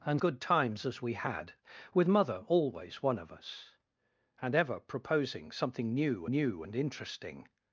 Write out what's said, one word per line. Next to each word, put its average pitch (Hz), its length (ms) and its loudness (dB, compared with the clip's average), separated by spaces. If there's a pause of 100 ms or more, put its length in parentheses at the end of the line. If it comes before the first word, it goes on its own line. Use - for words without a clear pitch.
And 147 160 2
good 139 220 2
times 135 460 2
as 123 160 -4
we 120 120 -2
had, 107 380 -4 (400)
with 175 160 4
Mother 151 380 2
always 110 560 0
one 131 160 2
of 82 120 -12
us, - 460 -16 (640)
and 127 160 0
ever 131 240 2
proposing 127 720 -2
something 123 420 -2
new 127 360 0
new 123 320 0
and 101 140 -8
interesting! 107 720 -6 (240)